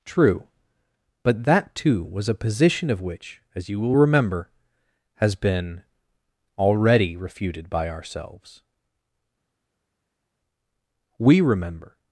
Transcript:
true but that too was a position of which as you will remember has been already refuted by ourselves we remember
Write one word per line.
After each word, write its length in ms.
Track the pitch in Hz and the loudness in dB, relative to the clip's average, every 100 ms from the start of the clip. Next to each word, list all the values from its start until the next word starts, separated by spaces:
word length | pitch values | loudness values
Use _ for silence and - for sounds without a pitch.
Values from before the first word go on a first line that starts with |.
true 420 | - - 135 82 - _ _ _ _ _ _ _ | -4 2 4 2 -8 _ _ _ _ _ _ _
but 200 | 123 117 | -2 0
that 320 | 120 185 - | 2 0 0
too 280 | - 156 104 | -4 0 0
was 280 | 78 95 107 | -4 -6 -6
a 60 | |
position 560 | 110 113 107 170 - 160 | -4 -4 2 0 0 -4
of 100 | 101 | -4
which 400 | 92 85 - - _ | -6 -10 -16 -20 _
as 140 | 95 90 | -12 -8
you 120 | 101 | -4
will 160 | 117 | 0
remember 560 | 135 147 147 110 90 - _ _ _ _ _ _ | 4 4 4 2 -4 -8 _ _ _ _ _ _
has 200 | _ 107 | _ -2
been 500 | 98 101 92 87 87 _ _ _ _ _ _ _ - | 0 -2 -2 -6 -12 _ _ _ _ _ _ _ 0
already 580 | 98 107 110 120 92 85 | 0 4 4 4 0 -4
refuted 540 | 92 - 92 80 82 | -14 -6 -8 -8 -6
by 180 | 82 82 | -6 -4
ourselves 720 | 80 - 80 78 - - - _ _ _ _ _ _ _ _ _ _ _ _ _ _ _ _ _ _ _ _ _ _ _ _ _ _ | -8 -12 -14 -14 -18 -20 -20 _ _ _ _ _ _ _ _ _ _ _ _ _ _ _ _ _ _ _ _ _ _ _ _ _ _
we 220 | 117 180 | 4 6
remember 580 | 156 98 87 80 - _ _ | 4 0 -4 -10 -18 _ _